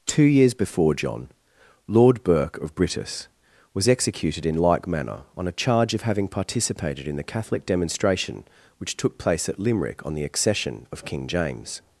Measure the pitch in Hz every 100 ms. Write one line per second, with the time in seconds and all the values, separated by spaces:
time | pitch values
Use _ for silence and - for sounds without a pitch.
0 | - - 147 139 131 120 95 - 78 73
1 | 67 57 64 _ _ _ _ _ - 107
2 | 123 127 92 82 69 - 76 - 85 -
3 | - - - _ _ _ _ 98 117 123
4 | - - 82 80 80 80 87 85 - 80
5 | 60 50 69 - 90 - - 117 117 110
6 | 117 104 98 101 95 120 - - 80 69
7 | 69 73 - 113 110 82 - 90 82 -
8 | 104 92 - 50 - _ _ _ 95 -
9 | - - - 82 - - 107 110 62 -
10 | - 76 71 - 110 101 - 55 60 -
11 | - 76 65 87 80 58 - - _ _